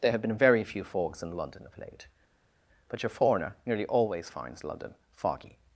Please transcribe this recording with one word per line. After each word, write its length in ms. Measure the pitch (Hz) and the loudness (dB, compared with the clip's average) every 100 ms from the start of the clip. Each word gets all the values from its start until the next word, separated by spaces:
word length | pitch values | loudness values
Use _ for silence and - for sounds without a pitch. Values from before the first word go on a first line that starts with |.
There 120 | 123 | 4
have 100 | 113 | 2
been 140 | 113 | 0
very 300 | 110 131 117 | 4 6 6
few 220 | 101 101 | 2 -6
fogs 380 | 92 98 82 - | -4 -2 -2 -4
in 160 | 85 85 | -8 -6
London 260 | 73 - | -8 -10
of 140 | - - | -20 -16
late, 280 | - - - _ _ _ _ _ _ _ _ | -16 -16 -20 _ _ _ _ _ _ _ _
but 140 | 117 | -4
your 80 | 113 | -4
foreigner 440 | - 120 98 76 - | 2 4 4 0 -6
nearly 220 | - 107 - | -4 -2 2
always 420 | 123 110 87 85 | 2 2 -2 -6
finds 360 | - 62 67 | -10 -12 -10
London 320 | 73 - - - _ | -10 -10 -12 -14 _
foggy. 460 | _ 92 69 - - _ | _ -4 -4 -10 -20 _